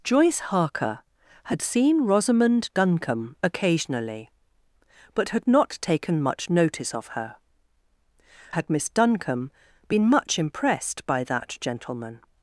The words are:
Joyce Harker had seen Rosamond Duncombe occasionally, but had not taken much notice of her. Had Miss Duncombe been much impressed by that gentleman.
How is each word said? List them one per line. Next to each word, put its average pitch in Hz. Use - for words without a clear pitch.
Joyce 302
Harker 147
had -
seen 294
Rosamond 233
Duncombe 143
occasionally, 123
but -
had -
not 254
taken 160
much -
notice 170
of 113
her. 113
Had -
Miss 156
Duncombe 175
been 214
much -
impressed -
by 131
that -
gentleman. 117